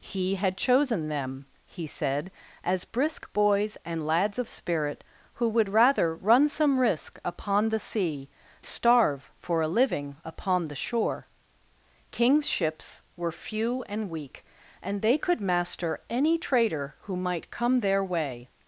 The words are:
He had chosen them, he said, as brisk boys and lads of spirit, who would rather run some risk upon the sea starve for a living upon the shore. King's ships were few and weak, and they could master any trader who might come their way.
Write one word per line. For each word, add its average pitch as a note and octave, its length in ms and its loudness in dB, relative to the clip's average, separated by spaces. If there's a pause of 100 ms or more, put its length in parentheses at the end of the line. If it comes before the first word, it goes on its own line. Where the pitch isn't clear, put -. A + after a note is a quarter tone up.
He F#3+ 300 -2
had F#3 240 -2
chosen B3 520 2
them, C3+ 360 -4 (220)
he - 180 -6
said, D3 460 -2 (320)
as F#3 220 -2
brisk - 480 -4
boys G#3 520 2
and E3 220 -4
lads F3+ 320 0
of A#3+ 100 -4
spirit, D#3 540 -2 (320)
who A#3 140 0
would G#3+ 200 2
rather G#3+ 460 4
run A#3+ 340 4
some C#4+ 300 2
risk A3 440 -2
upon G3+ 460 -2
the A3 80 0
sea D#3+ 500 -4 (340)
starve G3+ 760 2
for E3 220 0
a D#3 80 0
living E3 560 0
upon F3+ 420 -2
the D3 80 -6
shore. D3+ 540 -2 (840)
King's C#4 380 2
ships - 540 -4 (120)
were E3+ 160 -2
few A#3 540 -4
and G#3 240 -4
weak, D#3 360 -8 (380)
and G3+ 180 -2
they A#3 160 4
could D#4 220 0
master F3 720 0
any D4 280 2
trader F#3 680 0
who G3 120 -4
might F3+ 360 -2
come B3 280 2
their G3 240 2
way. D3 460 -2 (200)